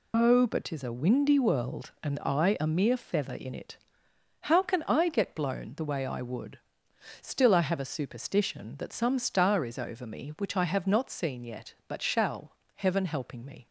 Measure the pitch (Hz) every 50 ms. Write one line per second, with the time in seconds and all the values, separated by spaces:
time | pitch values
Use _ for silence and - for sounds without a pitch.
0 | _ _ - 233 233 233 247 247 254 233 - - - - 165 139 - 123 117 123
1 | 135 175 240 285 285 277 285 285 254 220 151 127 117 127 - - - - _ _
2 | - 151 143 - - 143 139 143 165 190 214 - 151 156 156 175 196 226 254 247
3 | - - - 151 135 120 123 - - 127 127 - - - - _ _ _ _ _
4 | _ _ _ _ _ _ _ _ - - 311 359 381 - 370 339 - - 220 285
5 | 349 349 330 233 196 - _ - 147 135 127 120 123 - 139 - 160 147 143 135
6 | 135 131 135 131 127 120 127 120 113 107 - - _ _ _ _ _ _ _ _
7 | - - - - - - - - 262 233 196 175 160 135 165 135 135 - - -
8 | 147 - - 123 - - - 208 196 - - - 98 110 135 139 - - - -
9 | 233 247 269 254 - - - 196 175 196 208 180 135 117 117 - 120 - 113 123
10 | 127 113 - 76 110 147 156 - 202 - - 196 180 156 170 196 170 190 196 233
11 | 262 - - - - 151 131 123 120 117 113 - - - - _ _ _ - 151
12 | - - - 233 214 156 120 104 147 - _ _ _ _ _ - - 190 175 196
13 | 190 160 - 143 127 - - 120 120 143 - - 123 _